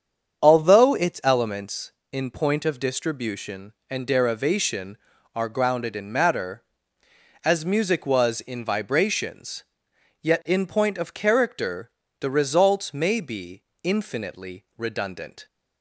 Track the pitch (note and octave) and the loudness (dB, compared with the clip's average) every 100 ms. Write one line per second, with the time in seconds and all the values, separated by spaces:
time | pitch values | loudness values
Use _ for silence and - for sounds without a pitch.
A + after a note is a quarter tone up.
0 | _ _ _ _ D3 D#3+ D#3 G#3 C4 C#4 | _ _ _ _ 6 8 8 8 8 4
1 | F3 - C3+ B2+ A2+ G2+ G2 - - _ | -2 0 2 2 0 -4 -8 -12 -12 _
2 | _ C3+ C3 - D3 D3 D#3+ C3 C3 - | _ -8 -8 -2 -2 0 -2 -2 -6 -4
3 | E3 C#3+ A#2 G2+ - F#2+ G2+ _ _ C3 | -6 -4 -6 -6 -10 -12 -14 _ _ -8
4 | B2+ C3 A#2+ A2 C#3 G3+ - G#2 F#2+ G#2 | 0 2 2 0 -2 0 -2 -4 -10 -16
5 | _ _ _ A#2 A2+ A#2 B2+ B2+ A#2 G2+ | _ _ _ -6 -4 0 0 0 -4 -8
6 | G2+ A#2+ E3+ B2 F#2 A2 _ _ _ _ | -6 0 2 0 -6 -10 _ _ _ _
7 | _ _ _ _ D#3 E3+ D#3+ G#3 F#3+ F3 | _ _ _ _ -2 0 0 0 0 -2
8 | C#3 C3 A#2+ A2+ - B2 A2+ G#2 G#2 C#3+ | 2 2 2 -2 -10 -8 -4 -4 0 0
9 | G#3 - G2 - - - _ _ _ _ | 0 -2 -6 -10 -16 -16 _ _ _ _
10 | _ _ D#3 D#3+ - F#3+ F#3 G#3+ G#3 F#3 | _ _ 0 0 2 0 0 0 0 -2
11 | E3 - G#3 A#3+ A#3+ - G#2 F2+ A2 _ | -8 -2 2 2 2 -2 -4 -4 -12 _
12 | _ _ C#3 C#3 C#3 D#3 G3 G3+ - C#3 | _ _ -2 0 2 4 4 4 -4 -4
13 | E3+ A3+ C#3+ G#2+ F2 G2 _ _ - G#3 | -2 -2 -4 -10 -10 -16 _ _ -4 -2
14 | - A#2+ G2 F2 F#2+ F#2 _ - A2+ G#2+ | -4 -8 -8 -10 -12 -14 _ -8 -6 -4
15 | G2 E2+ D#2 - - _ _ _ | -6 -8 -12 -16 -20 _ _ _